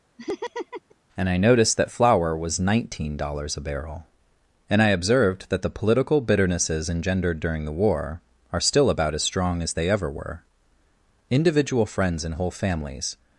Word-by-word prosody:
And 95 Hz, -1 st, -1 dB
I 90 Hz, -, +1 dB
noticed 110 Hz, +2 st, +5 dB
that -, -, 0 dB
flour 105 Hz, -10 st, +3 dB
was 80 Hz, +1 st, -3 dB
nineteen 90 Hz, -7 st, -2 dB
dollars 75 Hz, +1 st, -5 dB
a -, -, -8 dB
barrel. 75 Hz, +3 st, -9 dB, 0.6 s
And 105 Hz, +2 st, +4 dB
I 110 Hz, -, +6 dB
observed 95 Hz, 0 st, +2 dB
that -, -, -2 dB
the -, -, -1 dB
political 130 Hz, +8 st, +2 dB
bitternesses 90 Hz, -, +1 dB
engendered 85 Hz, -1 st, -2 dB
during 80 Hz, -3 st, -4 dB
the 75 Hz, -, -7 dB
war 85 Hz, -4 st, -1 dB, 0.3 s
are -, -, -2 dB
still -, -, +5 dB
about 75 Hz, -1 st, 0 dB
as 75 Hz, -, -2 dB
strong 90 Hz, -2 st, -1 dB
as 80 Hz, -, -2 dB
they 80 Hz, +2 st, -2 dB
ever 105 Hz, -7 st, 0 dB
were. 70 Hz, -, -11 dB, 0.9 s
Individual 135 Hz, -4 st, +2 dB
friends 95 Hz, -6 st, -2 dB
and 80 Hz, 0 st, -6 dB
whole 90 Hz, +2 st, -4 dB
families 80 Hz, -9 st, -5 dB
90 Hz, 155 wpm, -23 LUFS, 80-105 Hz, 0.9 s, I